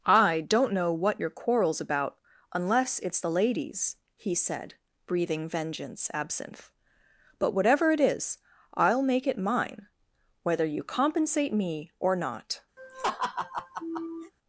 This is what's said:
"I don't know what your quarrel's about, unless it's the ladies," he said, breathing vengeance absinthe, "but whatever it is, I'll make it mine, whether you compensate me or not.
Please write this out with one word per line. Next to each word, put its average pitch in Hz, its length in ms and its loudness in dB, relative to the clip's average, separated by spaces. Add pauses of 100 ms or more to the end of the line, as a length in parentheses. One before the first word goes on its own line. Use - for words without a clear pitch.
"I 185 360 6
don't 233 320 2
know 175 180 2
what 175 280 0
your 165 100 0
quarrel's 196 500 2
about, 143 380 -2 (360)
unless 214 460 0
it's - 220 -4
the 170 120 -2
ladies," 185 640 -2 (180)
he - 180 -4
said, - 420 -6 (320)
breathing 160 420 0
vengeance 160 640 -6
absinthe, - 580 -8 (680)
"but - 160 2
whatever 269 380 4
it 311 80 2
is, - 380 0 (360)
I'll 202 280 4
make 262 260 0
it 269 100 -2
mine, 202 500 -4 (560)
whether 165 220 2
you 147 180 -4
compensate 302 680 0
me 170 460 -2
or 185 160 2
not. 135 460 -6 (1900)